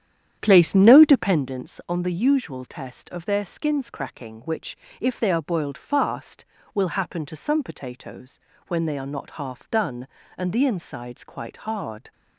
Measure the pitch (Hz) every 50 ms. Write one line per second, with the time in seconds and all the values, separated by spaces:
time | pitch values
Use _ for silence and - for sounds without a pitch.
0 | _ _ _ _ _ _ _ _ - 214 196 180 165 - - 196 196 214 254 302
1 | 311 - 285 - - 202 185 151 135 131 131 127 123 - - - - - 180 175
2 | 175 180 175 170 226 269 285 269 - - 135 127 127 _ - 165 139 127 - -
3 | - - - 180 165 - 202 202 202 - - - - 294 302 294 254 - - -
4 | 143 120 _ - 127 113 110 113 120 160 160 - - - - _ - - - -
5 | - 254 - - 240 196 170 165 151 - 170 165 151 143 135 - - - 285 285
6 | 220 127 120 147 - - - - - _ _ _ _ _ _ 202 190 170 - -
7 | 175 - - 170 151 - 160 - - - 302 320 262 - - - - 127 123 _
8 | - 110 110 - 127 131 - - _ _ _ _ _ _ 175 165 165 160 147 139
9 | 135 139 143 143 - - - - 147 131 123 - - _ - 220 196 147 123 123
10 | 127 _ _ - - _ - - 185 180 165 233 277 277 208 175 - - - 123
11 | 120 123 120 - - - - - 117 113 - - - 214 226 208 165 120 107 110
12 | _ - _ _ _ _ _